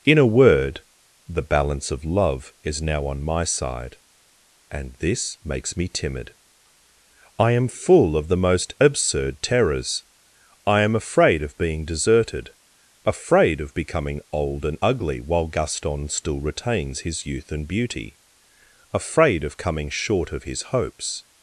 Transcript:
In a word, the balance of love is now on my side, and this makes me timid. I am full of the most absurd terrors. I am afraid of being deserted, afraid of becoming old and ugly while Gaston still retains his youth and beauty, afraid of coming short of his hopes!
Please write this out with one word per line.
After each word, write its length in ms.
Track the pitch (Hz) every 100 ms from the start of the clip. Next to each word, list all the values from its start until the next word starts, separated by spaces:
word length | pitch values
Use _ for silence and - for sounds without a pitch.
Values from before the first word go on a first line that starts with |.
In 140 | 139 151
a 80 |
word, 560 | 123 113 127 71 69 - _ _ _ _ -
the 140 | 82
balance 480 | 67 73 71 69 -
of 120 | 76
love 520 | 78 95 90 65 - _
is 180 | 80 76
now 240 | 80 76 71
on 160 | 69
my 220 | 76 82
side, 540 | 82 - 65 60 62 - _ _ _ _ _ _ _
and 240 | 71 65 65
this 380 | 80 117 - -
makes 320 | - 65 - -
me 140 | 87
timid. 460 | - 80 65 - _ _ _ _ _ _ _ _ _ _ -
I 140 | 117
am 160 | 120 123
full 480 | - - 180 92 76
of 140 | 78
the 80 | 90
most 380 | 92 92 - -
absurd 600 | 147 139 - 73 67 69
terrors. 640 | - 123 95 67 - - _ _ _ _ _ _ -
I 180 | 104
am 120 | 104 110
afraid 460 | - - 165 82
of 160 | 73 -
being 260 | 85 78
deserted, 680 | 78 82 - 113 110 67 58 _ _ _ _ _ -
afraid 540 | - - 180 135 76
of 140 | 73
becoming 480 | - 80 85 73 73 -
old 320 | 76 71 71
and 140 | 76 76
ugly 380 | 104 131 82 65
while 260 | 65 85 82
Gaston 600 | 78 78 - 80 73 73
still 320 | - 85 71
retains 600 | 73 - 123 113 69 65
his 240 | 85 78
youth 280 | 71 65 -
and 160 | 76 76
beauty, 500 | 98 120 - 53 _ _ _ _ _ _ _ _
afraid 520 | 98 - - 160 85
of 140 | 73 -
coming 320 | 90 78 73
short 420 | - - 98 73
of 100 | 71
his 200 | 73 64
hopes! 640 | - 131 69 - - - _ _